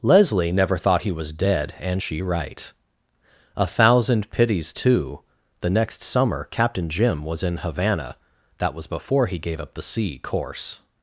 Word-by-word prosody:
Leslie 110 - +5
never 95 0 +2
thought 90 +1 +2
he 105 - -2
was 80 -3 -5
dead 80 -2 -1
and 90 +1 -3
she 80 -3 -3
right. 85 -5 -5 0.8
A - - +1
thousand 115 -2 +4
pities 105 -9 +2
too! 125 -1 +1 0.4
The 90 - -1
next 110 +3 0
summer - - +2
Captain 115 -8 -1
Jim 90 -3 0
was 80 +2 -4
in 85 -2 -2
Havana 85 - -2 0.4
that - - -2
was - - -9
before 135 -3 0
he 90 - -5
gave 80 0 -6
up - - -10
the - - -9
sea, 100 - +1
course. - - -3
95 Hz, 165 wpm, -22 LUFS, 80-110 Hz, 0.8 s, Leslie